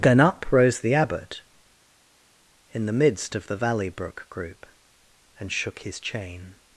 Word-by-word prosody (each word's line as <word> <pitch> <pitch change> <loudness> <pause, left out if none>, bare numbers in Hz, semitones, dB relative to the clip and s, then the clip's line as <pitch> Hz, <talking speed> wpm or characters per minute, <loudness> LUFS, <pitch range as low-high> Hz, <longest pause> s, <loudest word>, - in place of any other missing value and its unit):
Then 130 -2 +8
up 170 +6 +5
rose 125 -2 +6
The 115 +5 +2
Abbot, 155 +1 -1 1.3
in 115 -1 -4
the 105 - -3
midst 145 -2 +2
of 105 - -6
the 100 - -5
Valley 110 -3 -1
Brook 90 - -10
group, - - -12 0.7
and - - -10
shook - - -3
his - - -10
chain. 95 -4 -9
115 Hz, 150 wpm, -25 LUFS, 100-130 Hz, 1.3 s, Then